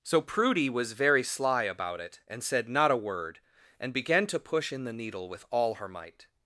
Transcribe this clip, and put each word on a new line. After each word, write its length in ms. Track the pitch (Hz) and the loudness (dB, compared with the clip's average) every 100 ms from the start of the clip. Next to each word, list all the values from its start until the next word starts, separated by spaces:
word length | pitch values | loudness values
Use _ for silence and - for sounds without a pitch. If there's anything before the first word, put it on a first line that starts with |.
So 180 | - 165 | 4 2
Prudy 480 | 156 - 247 190 139 | 2 2 2 4 2
was 240 | 123 117 | 0 -2
very 300 | 110 139 139 | 2 4 4
sly 400 | 123 - 135 127 | 2 0 2 2
about 360 | 104 92 90 87 | 0 -2 -6 -6
it, 220 | 87 - - | -10 -14 -14
and 160 | 113 | -8
said 240 | - 127 117 | -2 -2 0
not 240 | 135 151 | 2 4
a 60 | 123 | 4
word, 420 | 104 92 82 82 _ _ - _ | 0 -4 -6 -12 _ _ -20 _
and 140 | 127 | -6
began 340 | 131 127 170 202 | -4 2 2 2
to 120 | 170 | -4
push 340 | - 160 147 | -2 -2 -2
in 100 | 135 | -6
the 100 | 127 | -8
needle 360 | 113 113 98 90 | -6 -8 -8 -10
with 160 | 87 - | -10 -2
all 240 | 120 117 | 0 2
her 120 | 104 101 | 0 -8
might. 400 | 90 85 _ - _ | -10 -14 _ -20 _